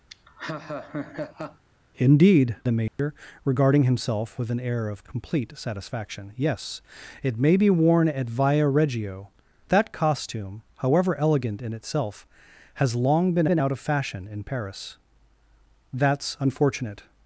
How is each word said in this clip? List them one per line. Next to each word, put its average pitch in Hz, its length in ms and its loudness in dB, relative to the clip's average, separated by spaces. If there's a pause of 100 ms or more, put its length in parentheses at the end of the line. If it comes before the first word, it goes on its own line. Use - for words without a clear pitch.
(2000)
"Indeed," 139 680 6
the 123 60 0
major, 117 440 -4 (300)
regarding 139 400 4
himself 117 540 -2
with 117 120 -6
an 120 100 -2
air 120 280 -4
of 104 160 -10
complete 123 520 -6
satisfaction. 104 800 -10
"Yes. 131 440 -4 (420)
It 120 160 -2
may 151 180 6
be 202 140 4
worn 165 380 4
at 135 200 -4
Via 139 400 2
Reggio; 117 640 -2 (380)
that 202 220 2
costume, 110 720 -4 (140)
however 165 380 2
elegant 127 460 0
in 113 120 -8
itself, 113 520 -6 (500)
has 120 200 0
long 156 380 2
been 165 140 2
been 165 140 2
out 139 140 0
of 131 60 -6
fashion 135 500 -4
in 104 140 -10
Paris." - 560 -10 (960)
"That's 139 480 -2
unfortunate." 131 600 0 (220)